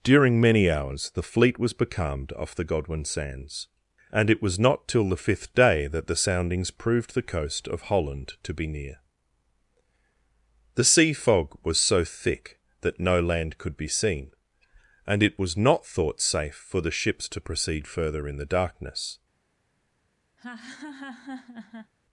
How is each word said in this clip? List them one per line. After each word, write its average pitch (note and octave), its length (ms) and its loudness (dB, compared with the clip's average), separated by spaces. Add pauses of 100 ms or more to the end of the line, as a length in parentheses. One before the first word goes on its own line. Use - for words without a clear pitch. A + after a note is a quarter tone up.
During B2+ 380 6
many A2 280 6
hours C#2 420 -2
the F2+ 120 -4
fleet A#2+ 360 4
was A#2 140 0
becalmed C#2+ 600 -4
off - 220 -8
the F2+ 80 -4
Godwin D#2 420 -4
Sands; C#2 640 -8 (440)
and G#2+ 200 4
it - 100 4
was F#2 160 0
not B2 300 2
till A2 200 2
the F#2 160 -2
fifth - 300 -4
day F#2+ 320 6
that D#2 220 -4
the F2 80 0
soundings F2+ 560 0
proved A#2 420 -2
the B2+ 80 0
coast - 460 -6
of - 160 -6
Holland C#2+ 500 -2 (120)
to E2+ 100 -8
be D#2+ 120 -6
near. C#2+ 360 -10 (1700)
The B2 100 2
sea D#3+ 260 6
fog G2 520 0
was E2 140 -2
so F2+ 280 2
thick - 540 -8 (200)
that - 180 -4
no F2+ 220 2
land E2+ 380 -2
could D#2 180 -8
be D#2 120 -8
seen; D2 440 -4 (760)
and G2+ 160 0
it G#2 160 2
was F#2 200 -2
not C3 280 2
thought - 360 -2
safe D2+ 340 -4
for - 240 -6
the E2 120 -2
ships - 360 -4
to - 140 -12
proceed D#2+ 440 -6
further D2+ 400 -6
in C#2+ 120 -8
the C#2+ 80 -10
darkness. - 760 -6 (3000)